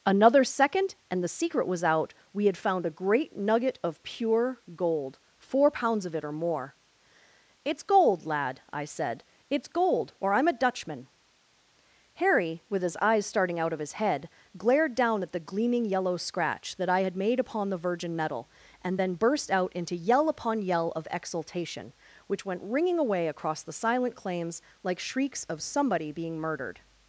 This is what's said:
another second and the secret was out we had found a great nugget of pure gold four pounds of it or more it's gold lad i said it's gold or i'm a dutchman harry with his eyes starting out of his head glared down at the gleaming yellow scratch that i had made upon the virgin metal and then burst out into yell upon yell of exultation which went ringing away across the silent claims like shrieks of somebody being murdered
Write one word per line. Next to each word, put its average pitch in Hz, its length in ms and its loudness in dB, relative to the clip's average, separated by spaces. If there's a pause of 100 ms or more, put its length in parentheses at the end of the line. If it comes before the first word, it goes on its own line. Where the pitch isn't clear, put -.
another 220 380 8
second 359 520 2 (160)
and 185 120 0
the 175 80 -2
secret 302 360 -2
was 175 160 -2
out 160 320 2 (180)
we 202 140 0
had 190 100 2
found 185 300 -2
a 156 100 -6
great 208 400 0
nugget 226 460 0
of 170 180 -4
pure 233 600 -2 (140)
gold 156 440 -2 (180)
four 285 320 4
pounds 226 380 0
of 156 80 -8
it 151 100 -4
or 147 60 -6
more 151 440 -4 (920)
it's 294 180 -4
gold 302 420 4
lad 143 360 -2 (120)
i 147 100 -4
said 127 400 -4 (280)
it's 277 160 -2
gold 277 520 0
or 196 140 0
i'm 262 140 4
a 294 100 0
dutchman 160 500 -4 (1080)
harry 208 520 2
with 196 140 -2
his 175 160 -2
eyes 208 300 2
starting 180 320 0
out 165 140 0
of 147 60 -6
his 151 140 -8
head 165 340 -2 (300)
glared 254 380 2
down 226 260 2
at 175 120 -6
the 175 60 -4
gleaming 233 460 0
yellow 190 320 0
scratch - 600 -4
that 180 120 -2
i 185 120 4
had 190 140 -2
made 214 240 0
upon 214 300 -4
the 190 80 -2
virgin 170 380 -4
metal 151 340 -4 (320)
and 185 160 -2
then 185 200 0
burst 247 360 2
out 185 220 0
into 175 240 -4
yell 240 320 4
upon 226 320 -2
yell 170 340 0
of 160 160 -6
exultation 165 800 -8 (360)
which 202 180 -4
went 180 180 -4
ringing 330 360 2
away 196 280 2
across 156 360 -4
the 160 100 -12
silent 240 420 0
claims 170 460 -6 (200)
like 185 180 -2
shrieks - 500 -4
of 156 120 -6
somebody 165 520 -2
being 165 260 -6
murdered 147 400 -4 (280)